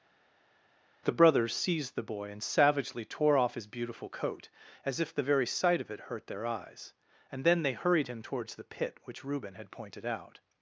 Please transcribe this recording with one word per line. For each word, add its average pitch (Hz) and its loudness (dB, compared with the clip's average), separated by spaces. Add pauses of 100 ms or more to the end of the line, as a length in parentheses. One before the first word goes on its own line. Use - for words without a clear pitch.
(1040)
The 135 4
brothers 131 6
seized 160 -2
the 120 -2
boy 104 -4
and 104 -10
savagely 143 2
tore 151 2
off 127 2
his 107 -8
beautiful 117 -6
coat, - -6 (380)
as 135 -4
if 165 -4
the 139 0
very 135 2
sight 175 2
of 127 -8
it 107 -8
hurt - -8
their 107 -6
eyes, - -8 (360)
and 135 -8
then 170 4
they 139 0
hurried 170 2
him 117 -8
towards 117 -6
the 110 -12
pit - -6
which - -12
Reuben 123 -6
had 104 -12
pointed 104 -12
out. 98 -6 (220)